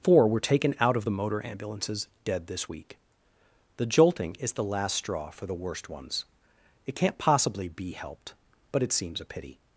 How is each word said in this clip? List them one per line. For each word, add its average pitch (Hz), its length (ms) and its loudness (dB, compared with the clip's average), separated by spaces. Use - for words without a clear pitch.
Four 160 240 8
were 110 120 2
taken 143 400 2
out 123 180 4
of 107 80 -2
the 113 80 0
motor 104 340 -4
ambulances 107 600 -8
dead 90 240 -4
this - 220 -8
week; - 300 -12
the 120 80 0
jolting 117 520 4
is - 140 -6
the 117 120 -2
last 101 300 -2
straw 78 360 -4
for - 160 -12
the 92 80 -4
worst 87 340 -8
ones; - 360 -8
it 139 80 -6
can't - 240 0
possibly 107 500 2
be 90 240 -8
helped, - 420 -14
"but 135 120 0
it 123 100 0
seems 85 280 -4
a - 40 -12
pity." 69 360 -14